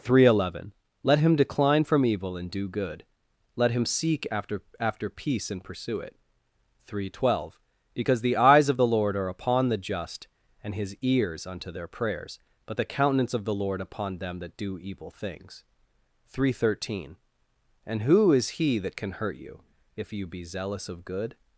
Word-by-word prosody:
Three 130 Hz, +1 st, +8 dB
eleven. 100 Hz, -4 st, +3 dB, 0.3 s
Let 145 Hz, +2 st, +6 dB
him 165 Hz, +2 st, +6 dB
decline 145 Hz, +1 st, +4 dB
from 145 Hz, -4 st, +4 dB
evil 95 Hz, -4 st, -2 dB
and 90 Hz, 0 st, -8 dB
do 100 Hz, +2 st, -4 dB
good: 95 Hz, 0 st, -6 dB, 0.5 s
Let 120 Hz, 0 st, +4 dB
him 120 Hz, 0 st, 0 dB
seek 160 Hz, +4 st, 0 dB
after 105 Hz, -1 st, -4 dB, 0.2 s
after -, -, -2 dB
peace -, -, -3 dB
and -, -, -7 dB
pursue -, -, -6 dB
it: -, -, -12 dB, 0.7 s
three 100 Hz, -2 st, -6 dB
twelve. -, -, -1 dB, 0.3 s
Because 120 Hz, 0 st, +1 dB
the 125 Hz, +1 st, +2 dB
eyes 145 Hz, +1 st, +9 dB
of 140 Hz, -3 st, +1 dB
the 125 Hz, -1 st, +5 dB
Lord 105 Hz, -3 st, +1 dB
are 95 Hz, -1 st, -1 dB
upon 125 Hz, +7 st, +1 dB
the 110 Hz, -3 st, +1 dB
just, 95 Hz, -, -7 dB, 0.3 s
and 105 Hz, -, -7 dB
his 100 Hz, -1 st, -6 dB
ears 130 Hz, -, +1 dB
unto 90 Hz, -1 st, -10 dB
their -, -, -10 dB
prayers -, -, -5 dB, 0.3 s
but -, -, -9 dB
the -, -, 0 dB
countenance 135 Hz, -3 st, +1 dB
of 120 Hz, -4 st, -1 dB
the 105 Hz, 0 st, -2 dB
Lord 100 Hz, -1 st, -3 dB
upon 95 Hz, 0 st, -7 dB
them 90 Hz, -1 st, -7 dB
that 85 Hz, -1 st, -12 dB
do 95 Hz, -3 st, -6 dB
evil 95 Hz, +2 st, -12 dB
things. -, -, -11 dB, 0.6 s
Three 135 Hz, 0 st, +1 dB
thirteen. 110 Hz, -4 st, -2 dB, 0.7 s
And 110 Hz, -1 st, -4 dB
who 195 Hz, -, +7 dB
is 130 Hz, +4 st, +2 dB
he 135 Hz, -8 st, +2 dB
that 95 Hz, -, -6 dB
can -, -, -6 dB
hurt -, -, -4 dB
you, -, -, -17 dB, 0.3 s
if -, -, -9 dB
you 100 Hz, -3 st, -6 dB
be 90 Hz, +1 st, -11 dB
zealous 95 Hz, +3 st, -6 dB
of 85 Hz, -1 st, -11 dB
good? 95 Hz, +5 st, -6 dB
105 Hz, 180 wpm, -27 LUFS, 95-130 Hz, 0.7 s, eyes